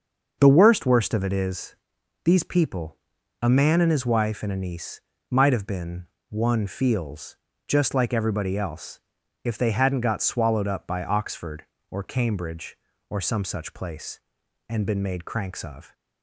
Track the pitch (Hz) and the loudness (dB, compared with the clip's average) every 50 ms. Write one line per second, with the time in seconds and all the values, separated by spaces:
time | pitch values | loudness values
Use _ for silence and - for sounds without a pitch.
0 | _ _ _ _ _ _ _ _ 139 139 139 156 202 226 233 - - 127 123 120 | _ _ _ _ _ _ _ _ 8 8 10 10 8 8 6 6 4 4 4 4
1 | 110 - - 101 95 95 98 98 95 95 92 - - - _ _ _ _ _ _ | 4 2 0 0 0 0 0 0 0 -2 -2 -6 -10 -16 _ _ _ _ _ _
2 | _ _ _ _ _ 170 185 180 - _ - 175 165 - - 90 80 78 - _ | _ _ _ _ _ 2 2 2 2 _ 0 0 0 0 -2 -6 -6 -8 -10 _
3 | _ _ _ _ _ _ _ _ - 120 127 135 139 151 160 175 175 165 160 139 | _ _ _ _ _ _ _ _ 2 4 4 4 4 4 4 4 4 2 2 0
4 | 113 120 113 110 107 110 107 - - 101 98 95 95 90 87 82 - - - - | 0 0 2 2 2 0 -2 -4 -4 -4 -4 -2 -4 -4 -6 -8 -10 -14 -16 -18
5 | _ _ _ _ _ _ 123 127 135 143 131 110 98 - 101 92 85 85 87 90 | _ _ _ _ _ _ 2 2 4 4 2 0 -2 -4 -6 -6 -4 -6 -8 -10
6 | 85 _ _ _ _ _ 107 107 113 120 120 113 104 95 - - 135 127 113 95 | -12 _ _ _ _ _ -4 -2 0 0 0 0 -2 -4 -4 -2 0 0 0 0
7 | 80 71 73 - - - - _ _ _ _ _ _ - 143 147 139 - - 135 | -2 -6 -10 -14 -16 -18 -20 _ _ _ _ _ _ 0 0 0 0 0 0 0
8 | 123 110 123 113 110 113 101 104 98 95 95 101 101 85 76 78 - - - _ | 0 0 0 0 0 0 0 0 -2 -2 -2 -2 -4 -4 -6 -10 -14 -18 -18 _
9 | _ _ _ _ _ _ _ _ _ 120 113 - 127 117 101 117 131 139 143 127 | _ _ _ _ _ _ _ _ _ -6 -2 0 -2 0 2 2 0 0 0 0
10 | 113 117 107 85 - - - 120 113 113 113 107 101 101 98 - _ - 90 90 | 0 -2 -2 -2 -4 -4 -2 0 0 2 2 0 -2 -2 -4 -6 _ -6 -6 -6
11 | 87 - 101 104 104 - - - - 80 76 78 - _ _ _ _ _ 92 98 | -2 -2 -2 -2 -2 -4 -10 -10 -8 -10 -10 -10 -14 _ _ _ _ _ -8 -8
12 | 98 - - 127 120 117 107 90 87 82 82 82 - - - _ _ _ _ _ | -8 -4 -4 -2 0 0 -2 -2 -4 -6 -8 -10 -12 -18 -20 _ _ _ _ _
13 | _ _ 104 101 - - 117 107 95 - - 85 78 - _ - 92 87 78 76 | _ _ -6 -4 -4 -2 -2 -2 -4 -4 -6 -8 -8 -10 _ -8 -8 -8 -8 -10
14 | - - - _ _ _ _ _ _ _ _ _ _ - 113 110 101 95 104 98 | -12 -14 -16 _ _ _ _ _ _ _ _ _ _ -6 -4 -2 0 0 0 0
15 | 98 98 92 90 85 - - 117 98 92 - - - 78 67 73 - - _ _ | 0 -2 -4 -4 -6 -6 -6 -4 -4 -4 -8 -10 -12 -12 -12 -14 -18 -20 _ _
16 | _ _ _ _ | _ _ _ _